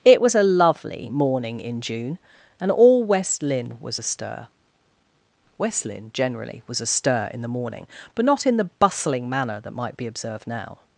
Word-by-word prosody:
It - - +10
was 245 -1 +4
a 210 - +6
lovely 165 -8 +3
morning 130 -4 -1
in 120 +1 -7
June, 120 +6 -6 0.4
and 185 +2 +1
all 245 +4 +8
West 195 -6 +1
Lynne 130 -5 -3
was - - -5
astir. - - -6 1.1
West 215 - -2
Lynne 110 0 -11
generally 125 -3 -4
was 120 0 -3
astir 115 0 +1
in 125 - -10
the 120 - -7
morning, 120 -1 -7 0.3
but 230 - +1
not 280 -1 +3
in 245 -2 +4
the 210 -5 0
bustling 150 -11 +1
manner 130 -6 -3
that - - -13
might 120 -2 -7
be 125 - -7
observed 110 -1 -9
now. 115 0 -9
130 Hz, 175 wpm, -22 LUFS, 115-190 Hz, 1.1 s, It